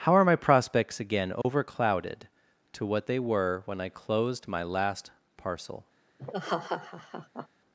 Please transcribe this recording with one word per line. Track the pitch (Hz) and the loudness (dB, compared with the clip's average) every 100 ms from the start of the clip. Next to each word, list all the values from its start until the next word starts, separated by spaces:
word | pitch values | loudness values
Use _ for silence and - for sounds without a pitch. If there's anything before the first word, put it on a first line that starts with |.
how | - | 6
are | 190 | 6
my | 185 | 6
prospects | 165 - 135 - 120 110 - | 4 6 6 6 0 0 -6
again | 101 104 92 90 | -2 -2 0 -2
overclouded, | 123 143 - - 113 92 85 - - _ _ _ _ | 0 -2 -4 -2 0 0 -2 -12 -16 _ _ _ _
to | - | -8
what | 104 104 - | -2 -2 -2
they | 127 | -4
were | 120 107 92 92 95 | 0 0 0 -2 -6
when | 95 | -8
I | 92 | -8
closed | - - 110 120 123 - | -10 -2 0 0 -4 -6
my | 87 | -6
last | 87 92 98 95 - _ _ - | -4 -2 -2 -4 -14 _ _ -10
parcel! | 95 87 - - - _ _ _ 139 196 - 165 - 165 - 170 - 175 - - 160 _ _ | -8 -8 -10 -16 -16 _ _ _ -10 -10 -6 -6 -6 -10 -10 -20 -16 -18 -16 -18 -18 _ _